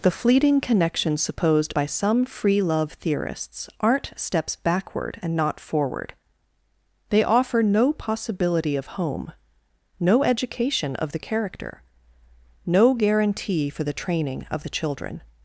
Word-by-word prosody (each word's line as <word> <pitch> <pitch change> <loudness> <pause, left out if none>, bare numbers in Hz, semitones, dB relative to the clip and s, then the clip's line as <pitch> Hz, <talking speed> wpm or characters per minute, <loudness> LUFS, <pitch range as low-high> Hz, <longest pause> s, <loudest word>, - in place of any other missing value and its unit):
The 185 - +5
fleeting 270 +8 +4
connections 165 - +1
supposed 155 -3 +1
by 145 -1 +1
some 215 +10 +1
Free 205 -6 +1
Love 160 -3 0
theorists 155 -4 -5
aren't 245 +5 +1
steps 165 -4 -2
backward 175 +3 -3
and 165 -1 -3
not 155 -2 0
forward; 145 -4 -3 0.9
they 215 +1 +4
offer 235 0 +3
no 220 +8 +4
possibility 180 - -2
of 135 - -5
home, 165 -8 -5 0.7
no 200 +10 +4
education 245 - 0
of 155 -2 -4
the 160 - -5
character, 210 - -5 0.8
no 215 +9 +6
guarantee 210 -7 +1
for 150 +2 -5
the 145 -1 -3
training 155 -7 -3
of 150 - -4
the - - -6
children. 145 -4 -5
185 Hz, 130 wpm, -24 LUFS, 155-225 Hz, 0.9 s, no